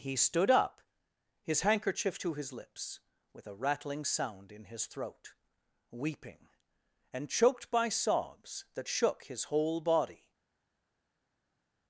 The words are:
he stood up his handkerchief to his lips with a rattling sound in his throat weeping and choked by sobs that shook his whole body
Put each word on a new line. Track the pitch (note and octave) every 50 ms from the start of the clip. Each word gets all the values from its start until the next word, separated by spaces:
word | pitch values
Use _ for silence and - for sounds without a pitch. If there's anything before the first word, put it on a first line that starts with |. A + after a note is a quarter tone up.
he | - C3+ C3+
stood | B2 - - - E3 F#3 B3+
up | C4 G#3 F#2+ - - - _ _ _ _ _ _ _ _ _ _ _ _ _
his | - D#3 -
handkerchief | - G3+ A3 G#3+ - G#3 - - - G3+ F3 -
to | - F3 D3+
his | D3 C#3 B2+ C3
lips | A2+ - _ _ - - - - - _ _ _ _ _ _ _
with | - -
a | G#2+ G2+
rattling | G2 B2 C#3 D3 C#3 - C#3+ C#3+ D3+ D3
sound | - - - C#3+ A#2 G#2 F#2+ G2 F#2+
in | G#2 G#2+ G#2
his | F2+ A#2 A2 -
throat | - - C#3 B2+ G#2 - _ _ - - _ _ _ _ _ _ _ _ _ _ _
weeping | - A#2+ C3+ D#3+ D3 _ - A#2 D#2+ _ - _ _ _ _ _ _ _ _ _ _ _ _ _
and | - B2+ D3 C#3
choked | - - A3+ B3 A#3+ - - _
by | - A#3 A3+ A3+
sobs | - - - A3+ F#3 C3+ - - C#2+ _ _ - - - - _ _
that | C3 -
shook | - - - F#3+ E3 - - -
his | - B2+ A2+ - -
whole | D3 D3+ D#3 D#3+ E3 E3
body | D#3 E3+ E3 D#3+ C3+ - - - _ _ _ _ _ _ _ _ _ _ _ _ _ _ _ _ _ _ _ _ _ _ _ _ _ _ _ _ _ _ _ _ _